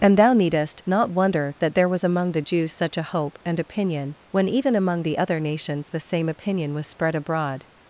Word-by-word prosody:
And 200 0 +8
thou 225 +4 +8
needest 165 -8 +2
not 195 +3 +2
wonder 175 -6 +1
that 160 -3 0
there 180 -1 +5
was 180 0 -1
among 180 0 +1
the 160 -2 -1
Jews 160 +1 -1
such 165 -2 -2
a 165 - -1
hope 155 -3 -4
and 170 -1 -2
opinion, 155 -6 -3
when 195 0 +2
even 250 +4 +2
among 175 -4 +1
the 155 -3 -2
other 180 -2 0
nations 150 -1 -3
the 165 -2 -5
same 165 0 -2
opinion 160 -2 -3
was 150 0 -5
spread 160 +1 -1
abroad. 150 -3 -3
170 Hz, 215 wpm, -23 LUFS, 155-185 Hz, -, And